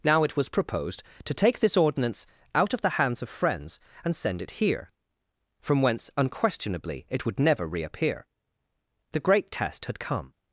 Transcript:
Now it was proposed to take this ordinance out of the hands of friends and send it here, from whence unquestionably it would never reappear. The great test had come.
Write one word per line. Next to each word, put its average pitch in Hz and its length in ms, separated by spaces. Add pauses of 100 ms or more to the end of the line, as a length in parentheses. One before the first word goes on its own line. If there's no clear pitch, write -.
Now 156 200
it 147 120
was 139 140
proposed - 540 (220)
to - 80
take 226 260
this - 180
ordinance 139 480 (300)
out 175 180
of 240 80
the 185 160
hands 127 240
of - 80
friends 82 500 (240)
and 170 120
send 90 260
it - 200
here, 151 300 (680)
from 143 220
whence 120 360
unquestionably 92 920
it - 180
would 110 140
never 139 280
reappear. 82 600 (840)
The 156 80
great 190 320
test - 360
had - 120
come. 73 340 (200)